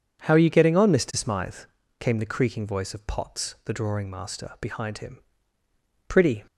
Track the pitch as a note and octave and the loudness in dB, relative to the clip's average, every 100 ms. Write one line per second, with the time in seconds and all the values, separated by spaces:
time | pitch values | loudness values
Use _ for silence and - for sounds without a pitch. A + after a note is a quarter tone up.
0 | _ _ - D#3+ E3 E3 D#3+ E3+ A3 C#3+ | _ _ 2 4 6 6 6 6 4 4
1 | - - - G2 F2+ - - _ _ _ | 0 -6 -4 -4 -4 -10 -20 _ _ _
2 | - A2+ A2 - B2 - G#2 G2 F#2+ G#2 | -2 -2 -4 -2 -2 -2 -6 -6 -6 -10
3 | - - - - - - - A2 G#2+ G#2 | -8 -6 -8 -8 -10 -10 -10 -4 -4 -4
4 | G2 F#2 F#2+ - - - A#2 - G#2+ A2 | -6 -10 -12 -12 -14 -10 -10 -8 -8 -8
5 | - B2+ _ _ _ _ _ _ _ _ | -14 -16 _ _ _ _ _ _ _ _
6 | _ F#3+ E3+ G#2+ - | _ 4 4 0 -8